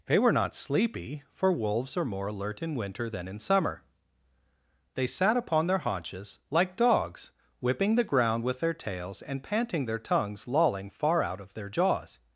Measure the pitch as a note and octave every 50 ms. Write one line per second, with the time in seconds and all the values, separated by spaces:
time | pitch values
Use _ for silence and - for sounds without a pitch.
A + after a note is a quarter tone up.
0 | _ - C3+ G3 B3 A#3+ E3 A#2 G2+ F2+ - - - - C3+ E3 A#3 A3+ - F#2+
1 | F2 G#2+ C#3+ C#3+ - _ _ - - F#3+ F3+ C3+ A2 G#2 G#2 A2+ C3 C#3 - F#3
2 | E3 A#2+ G2 G2 G2 G2+ G#2+ G2 G2 G#2 G#2 - E3 E3 D3+ B2+ G2+ G2+ G2+ -
3 | A#2 A2+ G#2+ F#2 F2 F#2 G2 A2 - - G3 G3 D#3+ G#2 D#2 - _ _ _ _
4 | _ _ _ _ _ _ _ _ _ _ _ _ _ _ _ _ _ _ _ -
5 | C3 B2 - - F#3 G3+ A#3 B3 - - E3 D#3 E3 F3 F#3 F#3 - A#2+ G2 F2+
6 | E2 - - F#2 G#2 - - _ _ _ C#3 E3 F#3+ F#3 F#3 - A#3 B3 G#3 A2+
7 | F2 F2 F2 - - - _ _ _ _ _ _ - B2 C3 E3+ G3 G#3 A3+ A#3
8 | A#3 F3+ D3 B2+ A#2+ A2+ A2+ A#2 A2+ B2+ B2+ - - E3 D#3+ - - G#2+ F#2+ F2+
9 | F2+ F#2 G2+ - - - C#3 C3+ C3+ - G#3 A3 A#3+ A3+ - D#3 B2+ A2+ A2+ A2
10 | - - F#3 D#3+ A2 G#2 G#2 - - A#2+ B2+ D3+ E3+ C3+ G2+ F#2+ G2 F#2+ - -
11 | - D#3 E3+ E3+ A2 F2 F#2 F#2+ G2 - - A2+ G2+ G2+ G#2 E3 F3+ G3 C3+ E2
12 | D#2+ - - - _ _ _